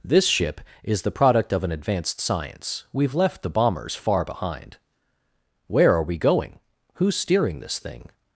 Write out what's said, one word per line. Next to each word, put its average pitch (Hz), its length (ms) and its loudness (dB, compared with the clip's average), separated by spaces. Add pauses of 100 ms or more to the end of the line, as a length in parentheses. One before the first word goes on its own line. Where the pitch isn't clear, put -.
"This 185 240 4
ship - 340 0 (220)
is 107 200 -2
the 101 80 0
product 120 420 4
of 87 100 0
an 90 80 -2
advanced 82 480 -4
science. - 720 -6
We've 135 240 -2
left 180 280 0
the 95 60 -4
bombers 87 460 0
far 95 300 0
behind." - 520 -8 (920)
"Where 131 260 4
are 82 100 2
we 82 140 -4
going? 135 420 0 (360)
Who's 196 200 0
steering 143 440 0
this - 200 -8
thing?" - 300 -14 (260)